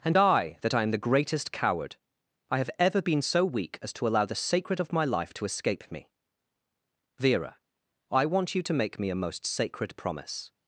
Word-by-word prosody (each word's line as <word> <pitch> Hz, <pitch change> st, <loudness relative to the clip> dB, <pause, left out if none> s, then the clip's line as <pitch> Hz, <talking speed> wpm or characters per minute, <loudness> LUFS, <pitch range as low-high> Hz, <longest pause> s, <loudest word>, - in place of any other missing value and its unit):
"And 165 Hz, +3 st, +4 dB
I 195 Hz, 0 st, +5 dB
that 115 Hz, -, 0 dB
I 120 Hz, -2 st, +4 dB
am 110 Hz, -, 0 dB
the 110 Hz, -, +1 dB
greatest 140 Hz, +7 st, +1 dB
coward. -, -, -1 dB, 0.5 s
I 130 Hz, -, +2 dB
have 130 Hz, -, -1 dB
ever 185 Hz, +3 st, +4 dB
been 155 Hz, -5 st, +1 dB
so 175 Hz, +6 st, +3 dB
weak 95 Hz, -, -4 dB
as -, -, -7 dB
to 120 Hz, -, -2 dB
allow 110 Hz, -2 st, +3 dB
the -, -, -6 dB
sacred 185 Hz, +1 st, 0 dB
of 180 Hz, -1 st, -3 dB
my 160 Hz, -1 st, +3 dB
life 130 Hz, -, -2 dB
to -, -, -6 dB
escape -, -, -3 dB
me. -, -, -12 dB, 1.1 s
Vera, -, -, +2 dB, 0.5 s
I 130 Hz, +2 st, +4 dB
want 185 Hz, +3 st, 0 dB
you 185 Hz, -, +1 dB
to 165 Hz, -, -2 dB
make 110 Hz, -10 st, -1 dB
me 100 Hz, -2 st, -2 dB
a 90 Hz, -, -2 dB
most 90 Hz, -3 st, -5 dB
sacred -, -, -2 dB
promise." -, -, -6 dB
150 Hz, 200 wpm, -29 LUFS, 115-180 Hz, 1.1 s, I